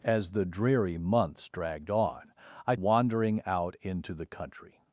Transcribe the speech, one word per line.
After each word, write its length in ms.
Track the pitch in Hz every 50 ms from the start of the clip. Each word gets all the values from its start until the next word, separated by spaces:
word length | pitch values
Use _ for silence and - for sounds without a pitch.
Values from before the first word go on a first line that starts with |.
| -
As 280 | 117 113 110 98 87
the 140 | 92 107 95
dreary 520 | 90 82 101 110 127 135 123 104 92 85
months 500 | 82 85 90 113 120 101 78 - - -
dragged 440 | - - 92 85 80 78 76 76 87
on 420 | 101 110 110 80 64 - - - _ _ - - - - -
I 100 | - 127
wandering 680 | 95 92 104 110 117 123 123 113 113 110 110 107 107 -
out 300 | 92 95 90 87 90 - -
into 300 | - 95 92 90 80 - 87
the 120 | 78 82
country. 560 | - - - 82 67 - - 87 85 _ _ _ _